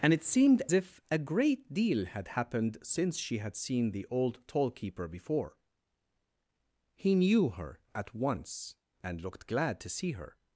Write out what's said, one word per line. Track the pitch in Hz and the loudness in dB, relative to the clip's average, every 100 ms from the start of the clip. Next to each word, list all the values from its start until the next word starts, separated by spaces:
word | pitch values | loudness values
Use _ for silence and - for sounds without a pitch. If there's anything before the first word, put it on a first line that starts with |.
And | 151 | 6
it | 160 | 4
seemed | - 254 277 247 - | 2 4 6 6 4
if | 190 185 - _ | 0 0 -20 _
a | 160 | -2
great | 139 170 294 262 - | 0 2 2 0 -4
deal | 147 226 120 90 | -2 2 2 0
had | 104 95 | -6 -4
happened | - 120 117 113 110 | -4 -2 0 -2 -2
since | - - 180 160 | -8 -2 -2 -2
she | - 113 | -6 -6
had | 107 - | -6 -8
seen | - 123 117 | -4 0 0
the | 101 - | -2 -4
old | 127 127 117 - | 0 0 -2 -6
toll | 151 131 | -2 -2
keeper | - 98 - 87 | -2 -8 -6 -8
before. | 87 - 151 104 _ _ _ _ _ _ _ _ _ _ _ _ _ _ _ | -8 -4 -2 -2 _ _ _ _ _ _ _ _ _ _ _ _ _ _ _
He | 196 190 | 2 4
knew | 185 220 143 | 6 4 2
her | 92 73 - _ | -2 -10 -12 _
at | 107 101 110 | -10 -10 -4
once, | 135 98 78 - - - _ _ | -2 -2 -8 -12 -14 -16 _ _
and | 92 85 | -8 -6
looked | 90 - - | -8 -10 -6
glad | 113 156 95 | -2 -2 -4
to | - | -10
see | - 185 | -6 -6
her. | 110 69 _ _ | -6 -12 _ _